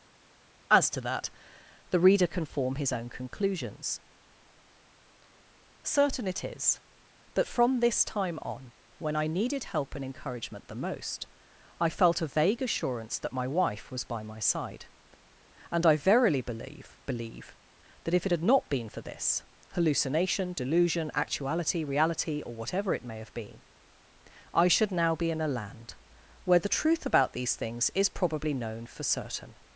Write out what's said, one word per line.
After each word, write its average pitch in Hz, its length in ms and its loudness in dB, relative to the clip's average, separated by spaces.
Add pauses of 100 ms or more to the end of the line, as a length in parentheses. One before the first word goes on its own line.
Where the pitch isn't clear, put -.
(720)
As 208 200 6
to 143 100 -4
that, 123 300 -6 (600)
the 175 100 2
reader 185 260 8
can 165 180 -2
form 131 320 -2
his 139 160 -2
own 120 160 -4
conclusions. - 920 -4 (1800)
Certain 277 440 2
it - 160 -4
is, - 380 -4 (540)
that - 120 2
from 240 340 2
this 233 220 2
time 185 400 -2
on, 120 300 -8 (260)
when 156 160 -2
I 156 120 0
needed 233 380 0
help - 300 -2
and 139 100 -4
encouragement 123 640 -8
the 110 80 -12
most, - 520 -6 (520)
I 165 100 4
felt 170 320 4
a 160 60 0
vague 185 360 2
assurance 123 560 -4
that - 140 -6
my 127 140 0
wife 139 440 0
was 127 120 -6
by 113 220 -6
my 110 160 -10
side; - 460 -4 (840)
and 170 160 2
I 156 80 8
verily 190 460 4
believe - 560 -8 (100)
believe, 117 480 -6 (480)
that 170 120 0
if 180 120 2
it 175 60 2
had 160 100 0
not 220 260 4
been 120 200 -2
for - 120 -10
this, - 420 -6 (320)
hallucination, 170 800 0
delusion, 165 640 2
actuality, 156 680 -2
reality, 147 600 0
or 120 80 -8
whatever 170 400 -2
it 120 120 -2
may 113 140 -8
have 110 140 -12
been, 110 280 -10 (920)
I 175 140 4
should 202 240 2
now 170 240 2
be 165 160 0
in 160 100 -2
a 156 60 0
land 113 480 -6 (480)
where 180 160 6
the - 100 0
truth - 380 0
about 143 260 4
these 123 220 -4
things 117 400 -4
is 196 140 2
probably 156 440 0
known 117 340 -4
for - 180 -10
certain. - 500 -6 (200)